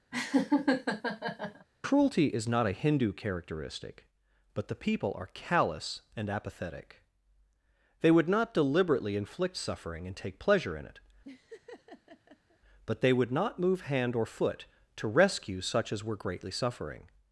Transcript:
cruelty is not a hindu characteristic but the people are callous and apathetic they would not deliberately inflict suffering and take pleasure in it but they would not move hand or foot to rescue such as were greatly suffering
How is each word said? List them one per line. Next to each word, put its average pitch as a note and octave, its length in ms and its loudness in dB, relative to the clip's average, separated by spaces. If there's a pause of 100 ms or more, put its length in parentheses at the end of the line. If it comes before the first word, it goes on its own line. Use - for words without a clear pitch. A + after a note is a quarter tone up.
(1800)
cruelty C4+ 440 4
is A2+ 180 -2
not A#2+ 180 2
a G2 60 2
hindu B2+ 420 2
characteristic D#2+ 960 -8 (460)
but - 160 -6
the - 140 -8
people G#3+ 320 0
are F2+ 180 -8
callous A#2 680 0 (160)
and G#2+ 140 -4
apathetic - 720 -8 (960)
they D#3+ 100 6
would D#3+ 200 6
not A3 240 0
deliberately C#3 640 2
inflict F3+ 400 -4
suffering E2+ 500 -8
and F#2 80 -10
take - 300 -10
pleasure D3 320 2
in - 80 -12
it - 160 -20 (1800)
but A2+ 160 -4
they C3 120 6
would B2 180 2
not F3+ 300 -2
move F3+ 260 0
hand B2 300 0
or A2+ 80 2
foot - 400 -4 (320)
to - 100 -6
rescue A2 540 2
such - 320 -2
as G#2 100 -6
were G#2+ 220 -6
greatly F#2 260 -6
suffering F2+ 560 -6 (240)